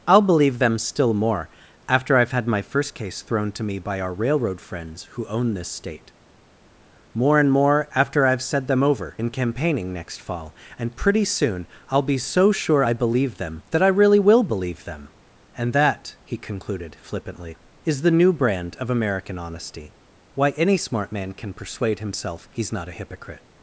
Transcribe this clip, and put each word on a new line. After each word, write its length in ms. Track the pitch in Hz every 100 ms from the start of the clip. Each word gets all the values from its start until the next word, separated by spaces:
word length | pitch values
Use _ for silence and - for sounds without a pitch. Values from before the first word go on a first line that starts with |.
| -
I'll 160 | 196
believe 340 | 196 165 143 120
them 200 | 123 113
still 340 | - - 127
more 360 | 107 110 98 80 - - _ -
after 300 | 131 127 131
I've 140 | 120
had 160 | 127 113
my 140 | 104
first 340 | 98 139 143
case 260 | - 101 -
thrown 300 | - 110 107
to 100 | -
me 140 | 107 98
by 220 | 104 98
our 140 | 92
railroad 460 | 98 117 147 110 92
friends 480 | - 90 80 80 -
who 160 | - 110
own 260 | 110 123
this 160 | 98 85
State. 420 | - 95 78 - _ _ _ _ _ _ _ - _ _
More 260 | 110 135 151
and 120 | 143
more 360 | 135 143 147 151
after 320 | - 139 151
I've 160 | 135 127
said 260 | - 143 135
them 140 | 127
over 320 | 139 135 76 -
in 100 | 117
campaigning 640 | 131 120 113 170 139 92
next 300 | 90 85 -
fall, 340 | - 87 80 - - -
and 160 | 120
pretty 300 | - 196 208
soon 420 | 202 - 131 90 85 - -
I'll 120 | 135
be 160 | 135 135
so 340 | - 180 196
sure 320 | 202 - 147
I 120 | 120
believe 460 | 120 117 120 135 -
them 240 | 82 80 -
that 120 | 160
I 40 | 190
really 320 | 190 208 208
will 240 | 196 233
believe 420 | 180 104 90 80
them 240 | - 73 73 - _ _ _ -
and 160 | 120
that," 420 | 135 147 - - -
he 140 | - 117
concluded, 600 | - 98 - 95 82 -
flippantly, 560 | - 101 - 90 85 80 - _
"is 180 | - 139
the 80 | 170
new 220 | 165 180
brand 440 | 151 127 95 87 -
of 120 | 120
American 480 | 120 110 95 - 90
honesty. 560 | 85 82 - - 76 _ _ _ _
Why, 160 | - 143
any 260 | 139 175 196
smart 340 | - 110 98
man 220 | 107 95
can 200 | 95 104
persuade 460 | - 101 - 113 107
himself 480 | 107 - 92 85 -
he's 180 | - 107
not 160 | 104 87
a 60 |
hypocrite!" 500 | 82 95 - - 76 - _